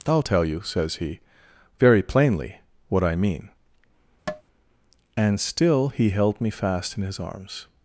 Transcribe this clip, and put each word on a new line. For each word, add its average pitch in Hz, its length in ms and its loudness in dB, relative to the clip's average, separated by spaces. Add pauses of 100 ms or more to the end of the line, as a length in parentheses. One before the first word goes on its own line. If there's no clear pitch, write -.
'I'll 151 160 2
tell 90 200 2
you', 80 200 -4
says 80 320 -4
he, 78 240 -6 (580)
'very 120 240 6
plainly 107 580 0 (300)
what 92 140 2
I 85 120 0
mean'; 90 360 -2 (1700)
and 104 240 2
still 143 480 0
he 113 220 2
held 101 280 0
me 110 120 -2
fast 95 460 -4
in 104 60 -4
his 95 160 -6
arms. 92 480 -12 (180)